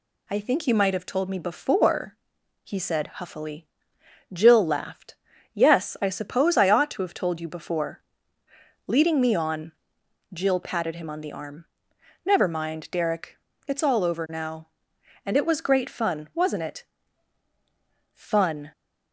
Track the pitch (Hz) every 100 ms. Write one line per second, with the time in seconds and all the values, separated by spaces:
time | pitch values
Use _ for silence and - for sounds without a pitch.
0 | _ _ _ 202 202 277 - 220 196 185
1 | - 190 190 190 170 - - 370 277 -
2 | - _ _ _ _ _ - 196 - 160
3 | 151 - 175 156 156 151 _ _ _ _
4 | _ - _ 165 220 233 165 147 - -
5 | - - _ _ _ - 269 214 - -
6 | 196 - 202 247 320 330 190 226 294 -
7 | 180 - 180 165 165 165 - 165 147 160
8 | _ _ _ _ _ - _ _ - 254
9 | 320 302 247 185 156 156 160 _ _ _
10 | _ _ _ 160 196 180 - 180 165 165
11 | 160 151 156 - 143 147 - _ _ _
12 | _ _ 359 392 185 160 156 160 - 180
13 | 165 165 - _ _ _ - 277 294 233
14 | 175 165 160 160 160 160 160 _ _ _
15 | _ _ - 226 311 311 - 269 - -
16 | 220 151 151 330 359 208 160 - _ _
17 | _ _ _ _ _ _ _ _ _ _
18 | _ _ - 208 180 151 147 _ _ _
19 | _